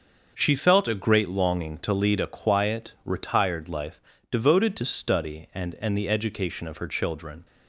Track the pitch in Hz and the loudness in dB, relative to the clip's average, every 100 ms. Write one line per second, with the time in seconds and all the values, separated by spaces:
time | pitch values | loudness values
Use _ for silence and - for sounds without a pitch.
0 | _ _ _ - - 139 - 190 196 104 | _ _ _ -4 0 2 4 4 4 -2
1 | 110 107 90 98 90 90 80 80 - 98 | 4 4 4 2 2 2 -2 -6 -2 2
2 | 104 101 82 - - 101 104 113 - _ | 2 2 -2 -2 2 2 2 -2 -8 _
3 | - 92 - 113 98 85 80 78 76 - | -6 -6 0 0 0 -2 -6 -6 -6 -12
4 | _ _ _ 120 123 180 220 214 - - | _ _ _ 2 4 4 2 -2 -4 -4
5 | - 92 78 78 80 95 90 - 107 101 | 0 -2 -2 -10 -10 -6 -6 -4 -2 -2
6 | 95 107 107 101 90 - 82 78 85 - | 0 -2 -2 -2 -4 -4 -10 -6 -6 -2
7 | 92 80 80 78 - _ | -4 -4 -10 -14 -18 _